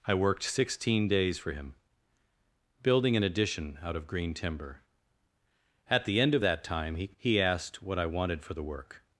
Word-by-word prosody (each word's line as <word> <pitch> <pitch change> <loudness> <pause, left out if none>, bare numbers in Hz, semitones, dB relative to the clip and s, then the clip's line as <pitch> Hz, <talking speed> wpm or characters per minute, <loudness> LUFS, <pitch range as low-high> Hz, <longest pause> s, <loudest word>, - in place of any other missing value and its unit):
I 100 - +2
worked 95 +1 +2
sixteen 115 -4 +1
days 95 -3 +2
for 80 - -6
him 70 -1 -11 1.1
building 130 -2 +4
an 105 - +3
addition 90 -7 -1
out 85 -1 -5
of 80 -1 -10
green 85 -2 -4
timber. 75 -4 -7 1.1
At 125 0 +4
the 105 +3 +3
end 145 +3 +5
of 145 - +4
that 85 0 +2
time 80 -1 -4
he 95 +2 -7
he 110 -1 +3
asked 90 -1 0
what 95 -1 -5
I 90 - +1
wanted 85 -1 -3
for - - -9
the 80 - -8
work. 75 -2 -11
90 Hz, 185 wpm, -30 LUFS, 80-105 Hz, 1.1 s, end